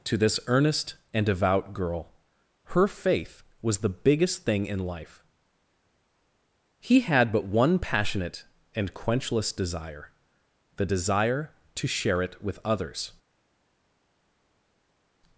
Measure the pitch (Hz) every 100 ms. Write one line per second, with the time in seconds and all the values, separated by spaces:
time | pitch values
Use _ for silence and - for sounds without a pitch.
0 | - 110 110 - - 127 151 151 - -
1 | _ 110 104 92 95 98 92 98 87 85
2 | 80 _ _ _ _ _ - 175 202 -
3 | 190 127 80 - _ _ 113 104 104 92
4 | 135 151 170 - - 104 101 98 90 85
5 | 78 - _ _ _ _ _ _ _ _
6 | _ _ _ _ _ _ _ _ - 254
7 | 233 139 120 104 98 107 135 180 - 107
8 | 104 101 87 - - _ _ 110 95 -
9 | - 123 - 117 101 - 90 87 80 73
10 | - _ _ _ _ _ _ - 92 95
11 | 90 98 110 131 156 _ _ - 135 -
12 | 117 90 90 - 101 - 107 110 82 -
13 | - - _ _ _ _ _ _ _ _
14 | _ _ _ _ _ _ _ _ _ _
15 | _ _ _